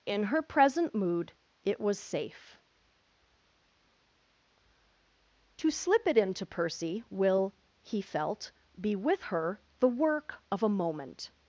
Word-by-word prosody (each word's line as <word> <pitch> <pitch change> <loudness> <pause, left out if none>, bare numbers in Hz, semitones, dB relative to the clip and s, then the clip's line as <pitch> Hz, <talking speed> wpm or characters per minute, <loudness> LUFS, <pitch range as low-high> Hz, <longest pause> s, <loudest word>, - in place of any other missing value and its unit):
In 205 +1 0
her 315 +9 +2
present 295 0 +4
mood 175 -4 -1 0.3
it 200 - -1
was 205 -2 0
safe. - - -7 3.0
To 320 - +2
slip 385 +7 +2
it 320 - +3
into 195 -3 +3
Percy 170 +5 -3
will, 195 0 +2 0.3
he 215 - -4
felt, 195 +1 -4 0.3
be 210 +1 0
with 340 - +1
her 170 +2 -2 0.2
the 255 - +7
work 300 +4 +1
of 200 +2 -2
a 220 - +5
moment. 165 -8 -3
205 Hz, 120 wpm, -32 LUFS, 190-280 Hz, 3.0 s, the